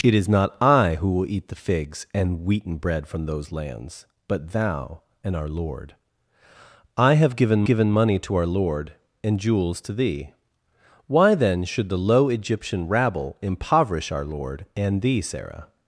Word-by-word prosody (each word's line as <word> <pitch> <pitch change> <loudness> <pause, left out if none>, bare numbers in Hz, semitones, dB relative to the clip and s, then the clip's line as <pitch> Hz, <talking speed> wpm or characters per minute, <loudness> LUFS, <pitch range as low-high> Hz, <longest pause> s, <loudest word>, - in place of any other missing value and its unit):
It 120 -3 +6
is 105 -2 +2
not 100 -2 +2
I 130 - +6
who 95 +4 -1
will 90 +1 0
eat 100 -2 -6
the - - -10
figs 75 -6 -4
and 90 -4 -2
wheaten 95 -3 -2
bread 80 -2 -3
from 80 +1 -7
those 75 0 -6
lands, 80 -2 -10 0.2
but 80 +3 -4
thou 100 - -3 0.2
and 95 - -4
our 75 -2 -5
lord. 80 +1 -8 1.0
I 130 +5 +7
have 150 -4 +5
given 110 -4 +3
given 110 -2 +3
money 105 -2 +3
to 100 - -5
our 85 -1 +1
lord 85 -5 -2 0.3
and 105 -2 0
jewels 95 -6 0
to 100 - -8
thee. 75 - -3 0.7
Why 185 +9 +6
then 90 - +1
should 95 +2 -3
the 95 - -2
low 115 +9 +4
Egyptian 105 -6 -3
rabble 110 - 0
impoverish 95 -5 0
our 70 0 -4
lord 75 +4 -9
and 100 -1 -1
thee, 125 -4 +1
Sarah? - - -10
95 Hz, 170 wpm, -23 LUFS, 80-110 Hz, 1.0 s, I